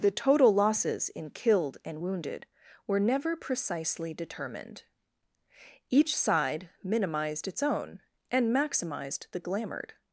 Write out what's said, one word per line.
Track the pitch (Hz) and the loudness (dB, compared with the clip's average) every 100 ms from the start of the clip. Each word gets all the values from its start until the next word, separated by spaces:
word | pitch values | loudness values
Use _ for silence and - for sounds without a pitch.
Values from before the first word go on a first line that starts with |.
The | 202 | 2
total | - 269 294 247 | 2 4 8 8
losses | 202 208 214 160 110 - | 6 2 2 -2 -2 -4
in | - 156 | -6 -10
killed | - 233 202 147 - | -2 4 4 2 -6
and | - 156 | -10 -6
wounded | 180 190 165 - - _ - - - | -4 -4 -4 -8 -12 _ -20 -14 0
were | 202 | 2
never | 208 269 311 | 4 2 0
precisely | 330 - 254 - 165 160 - 165 | -4 -4 -4 -4 -4 -4 -4 -6
determined. | 156 165 - 135 110 - 202 _ _ _ _ _ _ _ - - - _ | -6 -8 -8 -8 -8 -10 -16 _ _ _ _ _ _ _ -20 -20 -20 _
Each | 254 302 | 4 4
side | - - 165 135 156 180 _ | 0 2 2 2 -4 -8 _
minimized | 185 226 185 156 151 151 - | -2 0 0 0 -2 -4 -8
its | - | -2
own | 285 180 80 120 _ _ _ | 0 0 -4 -14 _ _ _
and | 262 233 | 0 2
maximized | 254 294 - 170 143 139 - - | 0 0 -4 -4 -6 -8 -10 -8
the | 180 | -8
glamored. | - 196 202 - - - _ | -4 -4 -4 -8 -10 -16 _